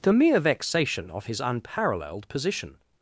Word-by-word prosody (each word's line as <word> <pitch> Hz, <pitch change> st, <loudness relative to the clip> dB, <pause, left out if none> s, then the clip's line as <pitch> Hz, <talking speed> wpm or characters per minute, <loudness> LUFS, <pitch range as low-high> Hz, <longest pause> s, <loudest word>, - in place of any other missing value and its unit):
The 195 Hz, -, +6 dB
mere 280 Hz, +9 st, +7 dB
vexation 155 Hz, 0 st, +1 dB
of 100 Hz, +1 st, -10 dB
his 115 Hz, -3 st, -5 dB
unparalleled 115 Hz, -4 st, -3 dB
position. 140 Hz, -, -4 dB
140 Hz, 140 wpm, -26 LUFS, -, -, mere